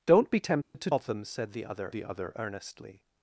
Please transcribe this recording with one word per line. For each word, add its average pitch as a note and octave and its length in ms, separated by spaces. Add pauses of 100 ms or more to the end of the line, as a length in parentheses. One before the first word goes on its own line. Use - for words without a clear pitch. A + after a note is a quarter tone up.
'Don't F#3+ 240
be A3 80
tempted - 420
to - 100
of C3+ 160
them!' G#2 180
said G#2+ 280
the A2 120
other G2 280
the G#2+ 120
other F#2+ 300
earnestly. G2+ 640 (220)